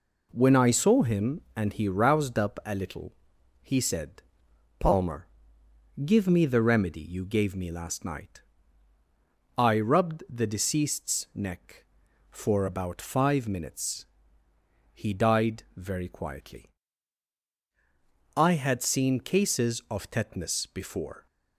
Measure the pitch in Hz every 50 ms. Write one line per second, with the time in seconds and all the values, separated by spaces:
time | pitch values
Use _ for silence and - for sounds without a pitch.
0 | _ _ _ _ _ _ - 117 123 131 135 131 123 120 117 - - 196 233 277
1 | 165 117 110 98 104 123 147 175 - - _ 113 107 101 - - 107 101 90 98
2 | 113 135 147 156 147 131 117 113 104 101 - - - 107 104 98 95 - - -
3 | 85 - _ _ _ _ _ _ _ _ _ _ _ - 135 131 - - - 82
4 | 76 73 - - _ _ _ _ _ _ _ _ _ _ _ _ - 170 185 190
5 | - - 73 87 - _ _ _ - - _ _ _ _ _ _ _ _ _ -
6 | 139 151 220 226 190 185 175 170 165 139 123 117 113 117 117 110 95 85 78 80
7 | 78 82 87 92 92 95 107 107 104 98 90 95 90 85 82 85 85 85 - -
8 | - 95 76 73 - - _ - _ _ _ _ _ _ _ _ _ _ _ _
9 | _ _ _ _ _ _ _ _ _ _ _ - 120 117 107 110 107 110 135 180
10 | 185 165 160 160 - - 127 117 117 107 104 104 - - - 151 147 139 - -
11 | _ - - - - _ _ - 101 95 85 - _ - - - _ _ _ _
12 | _ _ _ _ _ _ - - - 117 104 101 98 92 90 95 92 90 87 -
13 | - - - 131 135 139 143 139 117 110 98 90 78 65 _ - - - - -
14 | - _ _ _ _ _ _ _ _ _ _ _ _ _ _ _ _ _ _ -
15 | - 107 98 92 113 113 110 110 110 113 110 110 - _ _ 92 92 98 95 90
16 | 90 90 - - 90 76 69 69 _ - - 58 - _ _ _ _ _ _ _
17 | _ _ _ _ _ _ _ _ _ _ _ _ _ _ _ _ _ _ _ _
18 | _ _ _ _ _ _ _ 147 156 175 180 151 131 139 127 123 - - - 139
19 | 131 131 131 123 - - - 196 208 - - - 120 120 120 - - _ 113 95
20 | - - - 120 104 - - 95 82 - - - - - _ 95 92 - - 98
21 | 78 - - - _ _ _ _ _ _ _